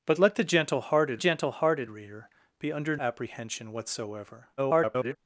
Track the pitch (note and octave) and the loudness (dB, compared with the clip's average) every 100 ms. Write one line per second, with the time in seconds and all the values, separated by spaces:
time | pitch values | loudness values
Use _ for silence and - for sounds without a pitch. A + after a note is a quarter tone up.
0 | - D#3 G3+ - F3 E3+ D#3 C3+ - D3+ | 2 6 6 4 2 2 4 -2 2 2
1 | D3+ A2+ F3+ D#3+ D3 - D#3+ D3+ A#2 G#2+ | 2 2 0 0 -2 2 2 2 -4 -10
2 | G#2 G#2 - _ _ _ D3 D3+ D3+ D3 | -14 -16 -20 _ _ _ -6 -4 -4 -2
3 | B2 - A#2+ - A2+ - A2+ A2+ A2+ - | -2 -4 -10 -10 -10 -10 -10 -10 -8 -8
4 | G#2+ G#2 G2+ A#2 _ - C3+ D#3+ E3 B2+ | -8 -10 -14 -20 _ -4 2 4 2 0
5 | A#2+ C#3+ | -4 -6